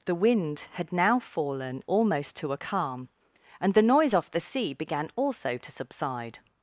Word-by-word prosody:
The 180 - 0
wind 180 -7 +2
had 175 -1 -6
now 185 +8 +5
fallen 135 - -5
almost 190 -8 +1
to 150 - -4
a 140 - -2
calm, 130 -8 -4 0.5
and 190 +2 +2
the 215 - +8
noise 275 +1 +6
off 170 -3 +2
the 170 - -1
sea 245 - -3
began 150 +2 -4
also 260 - -1
to - - -11
subside. 125 -3 -6
170 Hz, 170 wpm, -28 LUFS, 135-215 Hz, 0.5 s, the